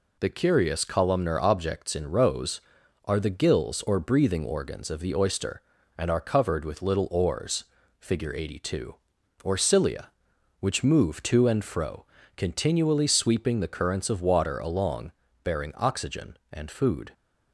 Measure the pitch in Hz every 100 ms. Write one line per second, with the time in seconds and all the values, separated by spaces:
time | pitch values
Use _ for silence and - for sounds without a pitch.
0 | _ _ 98 - 170 160 82 78 - -
1 | 92 92 85 82 95 101 87 - - -
2 | 73 95 123 65 65 - _ _ _ _
3 | - 101 104 92 165 107 57 - - 98
4 | 80 135 131 85 62 76 67 - - 78
5 | 90 82 98 - - - _ _ _ -
6 | 85 82 - 139 123 80 78 73 95 98
7 | 95 87 90 60 - - - _ _ _
8 | - 90 78 71 78 71 - 76 62 -
9 | _ _ _ _ 92 95 - 196 135 57
10 | - _ _ _ _ _ 98 - 131 156
11 | 87 76 - 123 123 110 - 87 71 -
12 | - - - - 92 - 151 165 156 151
13 | 147 - - 113 127 117 87 - 90 95
14 | - 101 87 87 78 62 80 87 95 62
15 | - _ _ _ - 78 73 - 131 -
16 | 69 - - - _ - 76 - 131 71
17 | 57 _ _ _ _